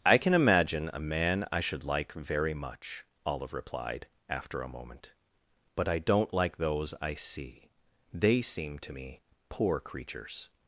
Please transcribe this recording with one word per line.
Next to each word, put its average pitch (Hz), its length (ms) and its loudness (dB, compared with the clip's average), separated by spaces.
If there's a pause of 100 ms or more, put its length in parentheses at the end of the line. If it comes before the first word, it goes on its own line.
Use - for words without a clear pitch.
"I 104 120 10
can 180 160 4
imagine 87 600 4
a - 60 -8
man 82 520 0
I 85 80 0
should 73 240 -4
like 73 300 -2
very 78 400 -2
much," - 520 -10 (200)
Olive 69 280 -4
replied, 62 540 -6 (220)
after 67 320 -6
a 64 80 -6
moment. 62 440 -14 (640)
"But 87 140 0
I 85 100 2
don't 104 340 2
like 90 240 2
those 76 440 0
I 76 140 -4
see. - 560 -8 (420)
They 104 300 4
seem 73 380 -4
to - 120 -12
me 65 300 -12 (300)
poor 87 300 2
creatures." - 680 -10 (180)